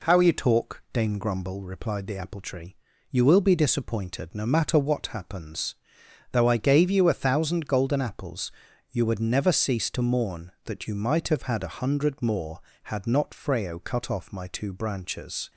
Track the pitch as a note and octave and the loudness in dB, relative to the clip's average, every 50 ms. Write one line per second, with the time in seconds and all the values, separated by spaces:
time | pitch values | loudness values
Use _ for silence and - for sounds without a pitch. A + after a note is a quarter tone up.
0 | - - F3 F3+ F3+ F3 D#3 - - B2+ A2+ A#2 - _ - - _ _ - B2 | 4 4 4 6 6 6 4 4 2 4 4 4 2 _ -14 -18 _ _ -2 0
1 | A2 G#2+ G#2 G2 G2 G#2+ F#2+ F#2 F2+ F#2 F#2+ G2 F#2+ F2+ F#2+ - - A2+ G#2 G2+ | 0 0 0 -2 -2 -2 -2 -2 -4 -4 -6 -6 -8 -8 -10 -6 -4 -4 -4 -4
2 | G2 G2 G2+ F#2+ F2+ - - G2+ - - - F2 E2 F#2+ - _ _ _ _ _ | -4 -6 -6 -6 -8 -8 -10 -10 -10 -10 -10 -10 -12 -12 -16 _ _ _ _ _
3 | _ _ - B2 B2 C3+ E3 G3+ F3 G3 F#3 D3+ D#3 - - C#3+ - - - G#2+ | _ _ 2 4 6 8 8 6 6 4 4 4 2 0 0 -4 -4 -4 -4 -4
4 | F#2+ F2+ - - F2+ E2 - G#2 G#2+ A#2 C#3 D#3+ D#3 - - D#3 C#3 C#3+ D3 - | -4 -6 -8 -10 -10 -8 -6 -4 -2 2 2 2 2 4 2 2 4 2 -2 -2
5 | - - - G#2 F2+ _ - F#2 D#2+ D2+ D#2+ - - - - _ _ _ _ _ | -4 -8 -8 -10 -8 _ -8 -8 -8 -8 -8 -8 -8 -8 -10 _ _ _ _ _
6 | - - - - _ - - B2 A#2+ A#2+ A#2+ A2+ - C#3 C#3 D3+ F3+ F3+ G3 G3 | -20 -20 -20 -20 _ -2 2 2 4 4 2 2 4 4 6 6 6 4 4 4
7 | F3+ F3 C3+ - - C3+ C3 D3+ D#3+ C#3+ E3+ E3+ D#3 - C#3 C3 C3+ C3+ C#3+ C#3 | 4 4 2 2 2 2 2 2 0 0 -2 -4 -2 0 0 0 2 2 0 -2
8 | C3+ A#2+ - - F#2+ F2 E2 F2 - - - - - _ _ _ _ _ - A#2+ | -2 -4 -6 -8 -10 -10 -8 -8 -10 -10 -12 -18 -20 _ _ _ _ _ -2 0
9 | A#2 A2 A2+ G2+ A2+ A2+ A#2+ C3+ C#3+ F#3+ E3 - - - B2+ A2+ - - - B2 | 2 2 0 0 0 0 0 2 2 2 2 2 0 0 0 -2 -2 -4 -2 0
10 | B2 A#2+ B2 B2+ A#2 G2+ F2+ E2 E2 F2 _ _ _ - G#2 - - - G#2 G2+ | 0 2 2 0 0 -2 -4 -8 -10 -14 _ _ _ -10 -8 -8 -6 -6 -4 -4
11 | G#2 A#2 C#3+ E3 E3+ - D#3+ C#3 - - A#2 G2+ F#2 E2+ - - B2+ C3+ C#3+ C#3+ | -2 0 0 0 0 0 -2 -2 0 -4 -2 -2 -4 -6 -6 -4 -2 -2 0 0
12 | C#3 D3+ C#3 _ A#2+ A2+ A2 F#2+ D#2+ D#2 D#2+ - - _ _ _ _ - A2+ G#2 | 0 -2 -2 _ -2 0 0 -2 -4 -6 -10 -12 -16 _ _ _ _ -8 -8 -4
13 | F#2 A2+ A#2+ C#3+ D3 _ - - - - C3+ A#2 G2+ F2 E2+ F2+ _ - - B2 | -2 0 2 2 0 _ -8 -8 -4 -2 -2 -2 -2 -4 -6 -8 _ -4 -4 -4
14 | - - A2+ F#2+ - - - F#2 F#2 F#2 - - A2 G2+ F#2 F#2 A2 A2 G2+ F#2+ | -2 -4 -6 -6 -6 -8 -10 -8 -8 -8 -8 -6 -6 -6 -6 -4 -4 -4 -4 -6
15 | F2+ - - - D2 C#2+ - - - - _ | -6 -8 -8 -8 -10 -10 -10 -10 -10 -10 _